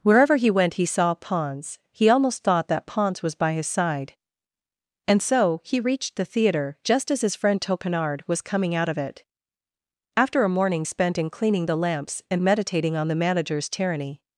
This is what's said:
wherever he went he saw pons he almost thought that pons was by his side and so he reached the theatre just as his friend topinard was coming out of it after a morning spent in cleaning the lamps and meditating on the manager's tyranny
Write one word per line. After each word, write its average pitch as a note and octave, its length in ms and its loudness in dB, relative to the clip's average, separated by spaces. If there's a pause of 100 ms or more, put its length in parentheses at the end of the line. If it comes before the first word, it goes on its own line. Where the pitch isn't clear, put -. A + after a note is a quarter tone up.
wherever B3+ 320 6
he A#3+ 140 2
went F#3 260 2
he F3+ 120 0
saw E3+ 260 0
pons D3 640 -6 (140)
he A3 180 2
almost C4 340 2
thought F3 260 2
that D#3+ 180 -2
pons G3 340 -2
was E3 140 -4
by D#3+ 180 0
his D#3+ 140 -4
side D3+ 460 -4 (960)
and G3+ 140 4
so F#3 420 2
he - 160 -2
reached B3+ 360 -4
the F#3 100 -2
theatre D#3+ 580 0
just C4 280 0
as C#4+ 100 0
his G#3 140 0
friend G3+ 260 0
topinard E3 640 -4
was E3+ 160 -4
coming F#3+ 320 -2
out E3 160 0
of D3+ 80 -4
it C#3 260 -8 (920)
after C4 260 2
a F#3+ 60 2
morning F3+ 380 0
spent F3 340 -2
in D#3+ 100 -2
cleaning G3+ 360 -2
the E3 100 -2
lamps D#3+ 560 -4
and F3+ 100 0
meditating F3+ 540 0
on D#3 140 -2
the D#3 60 -2
manager's E3 520 -2
tyranny D3 540 -6 (160)